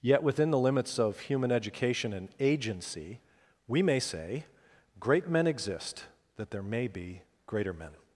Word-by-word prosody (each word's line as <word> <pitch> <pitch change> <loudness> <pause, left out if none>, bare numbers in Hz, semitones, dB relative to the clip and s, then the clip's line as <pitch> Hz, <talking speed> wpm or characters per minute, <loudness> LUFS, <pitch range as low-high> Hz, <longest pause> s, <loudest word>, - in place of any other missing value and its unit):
Yet, 140 +4 +5
within 150 +2 +3
the 145 - +4
limits 130 0 +2
of 110 -5 +1
human 130 -3 0
education 120 +1 0
and 95 -1 -8
agency, 110 - -1 0.5
we 155 +10 +3
may 135 -8 +4
say 85 -11 -4 0.5
great 145 - +3
men 165 -1 +4
exist 155 -7 -3 0.3
that 110 -1 -8
there 100 -3 -7
may 115 +5 -2
be 90 -4 -11 0.2
greater 105 -3 -2
men. 80 -1 -15
120 Hz, 155 wpm, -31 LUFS, 100-135 Hz, 0.5 s, Yet